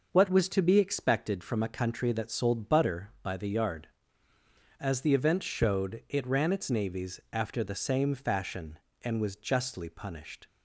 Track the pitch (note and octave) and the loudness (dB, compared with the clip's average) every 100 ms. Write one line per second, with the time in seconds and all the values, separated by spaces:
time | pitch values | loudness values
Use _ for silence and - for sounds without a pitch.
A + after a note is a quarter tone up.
0 | _ F3+ G3 F#3 F3+ - E3+ G3+ G3 - | _ 4 6 4 4 2 6 4 4 -2
1 | - A2+ - F#2+ - A2 A2 - A#2+ A#2 | 0 0 0 -4 -2 -2 -2 0 -2 0
2 | B2 A2 A2 - A#2+ A#2 G2+ D3+ B2+ E2+ | 0 0 -4 -2 0 0 2 2 2 -2
3 | G2 - G2 F#2+ G2+ G#2+ A2 D#2+ - _ | -10 -10 -6 -4 -2 -2 -2 -4 -14 _
4 | _ _ _ _ _ _ _ _ D#3+ B2+ | _ _ _ _ _ _ _ _ -4 0
5 | D3+ C#3 D3 F#3 - - A2 G2 F#2+ A2+ | 2 4 4 0 -2 0 2 2 -2 -6
6 | _ C#3+ B2+ C3+ D#3+ F#3+ - A#2 G2 F2+ | _ -6 0 0 2 0 0 -2 0 -4
7 | F#2 - _ A2 A2 B2 G2+ G2 - C3 | -6 -10 _ -4 -4 -2 -4 -4 -2 0
8 | C#3 C3+ - G2 F#2+ F#2+ D#2 D2+ _ _ | 0 -2 -2 -2 -2 -8 -10 -14 _ _
9 | B2 A2+ G#2+ G2 - B2+ B2+ - E2+ - | -4 0 -2 -4 -2 -2 -2 -8 -10 -10
10 | G2 D#2+ D#2 - - _ | -10 -10 -14 -18 -20 _